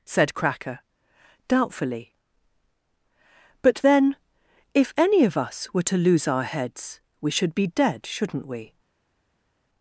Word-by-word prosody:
said - - +1
Cracker, - - -4 0.7
doubtfully. 150 - -2 1.5
"But 255 -3 +4
then, 275 0 +5 0.6
if 275 -2 +3
any 345 -1 +5
of 195 - -2
us - - -5
were 180 -2 0
to 190 +1 0
lose 175 -3 +3
our 130 -3 0
heads, 125 0 -8 0.2
we 150 - -2
should 165 +2 -1
be 200 +1 0
dead, 260 +8 -1
shouldn't 155 -10 -6
we?" 120 -4 -12
185 Hz, 120 wpm, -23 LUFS, -, 1.5 s, then